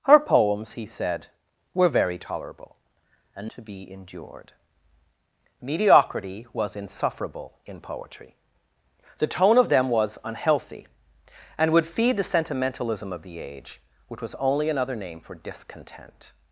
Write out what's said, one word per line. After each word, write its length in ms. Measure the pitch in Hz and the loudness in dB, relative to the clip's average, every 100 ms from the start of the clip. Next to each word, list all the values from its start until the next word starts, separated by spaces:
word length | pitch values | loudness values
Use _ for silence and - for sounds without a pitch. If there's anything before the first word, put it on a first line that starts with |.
"Her 140 | - 294 | 8 8
poems," 520 | 302 143 104 104 107 | 8 4 4 0 -4
he 140 | - 107 | -10 -10
said, 400 | - 92 85 - _ _ _ _ | -4 -2 -2 -6 _ _ _ _
"were 120 | 185 180 | 2 4
very 300 | 120 92 87 | 4 2 -2
tolerable, 580 | - 85 76 73 - _ _ _ _ _ _ | -6 -8 -8 -14 -20 _ _ _ _ _ _
and 160 | 98 107 | -12 -12
to 120 | - | -12
be 300 | 107 95 98 | -12 -12 -12
endured;" 640 | 95 92 90 - 64 - _ _ _ _ _ _ _ _ _ _ _ | -14 -14 -14 -12 -16 -18 _ _ _ _ _ _ _ _ _ _ _
mediocrity 880 | 123 160 214 160 - 113 95 98 123 | -6 0 8 8 8 -6 -8 -10 -10
was 240 | 117 104 104 | -4 -4 -4
insufferable 840 | 101 - 135 - 90 76 67 _ | -10 -4 -4 -4 -8 -8 -14 _
in 160 | - 92 | -16 -14
poetry. 560 | - 71 - - 65 _ _ _ _ _ _ _ _ _ | -10 -10 -10 -18 -20 _ _ _ _ _ _ _ _ _
The 100 | 156 | -4
tone 300 | - 190 233 | 4 6 6
of 100 | 190 | 6
them 220 | 139 131 | 2 4
was 280 | 117 107 - | 2 0 -4
unhealthy, 640 | 113 113 160 143 - - - _ _ _ _ - - - | -10 -2 2 2 0 -16 -18 _ _ _ _ -20 -18 -2
and 140 | 160 | 4
would 160 | 165 160 | 4 2
feed 300 | - 233 208 | 0 2 2
the 120 | 185 | 0
sentimentalism 840 | 170 160 131 131 - 117 104 98 | 0 0 -2 -4 -4 -4 -4 -6
of 100 | 87 | -8
the 180 | 90 82 | -8 -10
age, 420 | 71 69 - - _ _ _ | -10 -12 -16 -20 _ _ _
which 160 | 113 | -10
was 140 | 113 - | -8 -2
only 320 | 135 143 151 | 0 0 0
another 260 | 143 127 | 0 -2
name 260 | 117 92 82 | -4 -8 -12
for 140 | - | -14
discontent. 1000 | 85 - - - 85 - - - _ - _ _ | -12 -12 -12 -16 -18 -16 -18 -20 _ -20 _ _